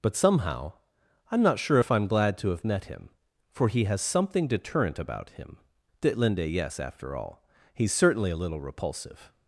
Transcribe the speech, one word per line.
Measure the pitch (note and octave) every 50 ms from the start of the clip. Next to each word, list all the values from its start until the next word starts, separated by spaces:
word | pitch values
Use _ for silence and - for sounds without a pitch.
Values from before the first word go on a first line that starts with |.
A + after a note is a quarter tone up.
But | - G#2+ -
somehow, | - - G3 G3+ D3+ F#2 E2 C2 B1 C#2 D#2 - _ _ _ _ _ _ _ _ _ _ _
I'm | A3 A#3+
not | A#3 F#3 A#2+ F#2
sure | - - D3+
if | B2+ A#2 -
I'm | B2+ G#2+ G#2
glad | F#2+ A2 G#2+ G#2+ G#2 F#2+ -
to | - G2
have | F2 E2+ -
met | A2 G#2 F#2+ -
him, | - - G1+ - - _ _ _ _ _ _ _ _
for | _ - B2+
he | A2 A2+ B2 G#2+
has | G2 G#2 G2
something | - - - F3+ G3 F#3+ - F#3+ E3
deterrent | C3 A#2 G2 - - - E3 A#2+ E2 D2
about | - C#2 - A1 G1+ - -
him, | - - - - - - _ _ _ _ _ _ _ _
Ditlinde | - D3+ - A2+ A#2+ A2 G2+ F2 E2 D#2
yes, | E2 F2+ D#2+ C#2 - -
after | C#2 C2 - - - C2+ C#2
all, | B1 G1+ G1+ - _ _ _ _ _ _ _ _
he's | - A#2 G2 -
certainly | - F3+ F3 - A2+ G#2 F2+
a | E2+
little | D#2+ F2 E2 D#2+ D2+
repulsive." | C#2 C2+ - - G2+ D2 C2+ - - - - - - - _ _ _